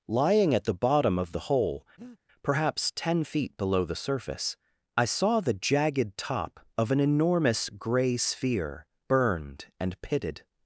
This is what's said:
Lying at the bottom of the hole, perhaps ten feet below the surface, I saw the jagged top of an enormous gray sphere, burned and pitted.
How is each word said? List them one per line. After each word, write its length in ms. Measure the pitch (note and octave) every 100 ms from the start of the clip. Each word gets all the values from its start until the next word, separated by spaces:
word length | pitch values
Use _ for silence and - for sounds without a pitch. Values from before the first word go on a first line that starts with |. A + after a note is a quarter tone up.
| -
Lying 480 | A2+ D3+ G#3+ F#3
at 80 | A2+
the 100 | -
bottom 460 | F#2 B2 D3 B2 F2+
of 120 | F2+
the 160 | E2 -
hole, 380 | C3+ F#2+ C#2+ _ - B3 A#3 _ _
perhaps 500 | - C#3 D#3 - -
ten 280 | - E3 E3+
feet 340 | D3+ D#3 B2+ -
below 260 | G2 F#2+
the 120 | E2 E2
surface, 600 | - C3+ - C#2 - - _ _ _ -
I 100 | A#2+
saw 340 | - G3 A#3
the 140 | D#3
jagged 640 | G2+ - C#3+ D#3 C#3 A2 -
top 440 | - B2 E2 - - -
of 120 | A2+
an 100 | C#3
enormous 720 | C#3+ D3 E3 F3 C#3+ A2 -
gray 480 | G#2 A2+ B2 C3 B2
sphere, 680 | - - C3 A2+ D2+ C#2+ - _ _
burned 580 | C3 A#2+ E2+ D2 C#2 - _
and 200 | F#2 F2+
pitted. 420 | - C#3+ E2+ D2 _ _